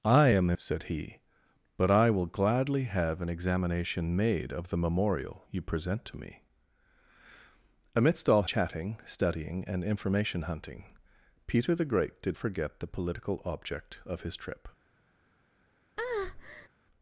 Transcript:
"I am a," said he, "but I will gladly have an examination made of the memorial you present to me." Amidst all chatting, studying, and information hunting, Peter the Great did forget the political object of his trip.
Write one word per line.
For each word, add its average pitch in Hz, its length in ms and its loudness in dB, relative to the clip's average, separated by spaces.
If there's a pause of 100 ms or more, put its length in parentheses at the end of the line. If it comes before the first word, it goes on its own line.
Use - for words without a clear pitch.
"I 131 260 8
am 92 220 6
a," 87 60 2
said - 280 -4
he, - 360 -6 (560)
"but 92 140 4
I 110 200 6
will 95 140 2
gladly 131 600 0
have 87 360 -2
an 87 80 -2
examination 87 880 0
made 101 380 0
of 87 160 -6
the 90 80 0
memorial 85 720 0
you 92 100 -4
present 90 460 -4
to - 100 -12
me." - 280 -14 (1500)
Amidst 131 360 4
all 107 140 6
chatting, 92 640 -2
studying, 85 580 -2
and 90 220 -4
information 101 560 0
hunting, 76 560 -10 (500)
Peter 175 260 2
the 170 120 0
Great 104 360 0
did 87 160 -2
forget 85 420 -4
the 87 80 -8
political 87 580 -4
object - 640 -8
of 90 160 -8
his 85 120 -6
trip. - 320 -14 (2250)